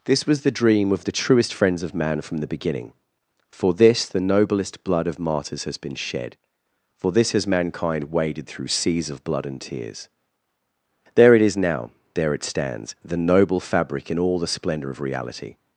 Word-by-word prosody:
This 135 +2 +2
was 150 -2 +2
the 140 -1 0
dream 105 -4 +4
of 95 -4 -1
the - - -2
truest 120 -3 +3
friends 90 -4 +1
of 85 - -7
man 80 -2 -2
from 80 - -7
the 75 - -5
beginning; - - -6 0.6
for 95 -2 0
this 115 +5 +6
the 95 - -3
noblest 100 +1 0
blood 85 -2 0
of 80 - -7
martyrs 80 -4 -4
has - - -6
been 70 -2 -10
shed; - - -6 0.6
for 95 - -2
this 115 +1 +3
has 100 -2 0
mankind 85 -4 -1
waded 80 0 -3
through 65 - -10
seas 85 -3 0
of 70 -3 -11
blood - - -4
and 65 -2 -10
tears. - - -10 1.1
There 120 0 +10
it 110 - +7
is 105 -2 +3
now; 85 -9 -1 0.2
there 80 -3 0
it 70 - -4
stands, - - -5
the 85 - -5
noble 90 +2 +4
fabric 70 -2 -3
in 85 - -2
all 90 0 +1
the 85 -1 -2
splendor 75 -6 -4
of 65 - -14
reality. 65 -3 -7
85 Hz, 190 wpm, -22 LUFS, 75-100 Hz, 1.1 s, There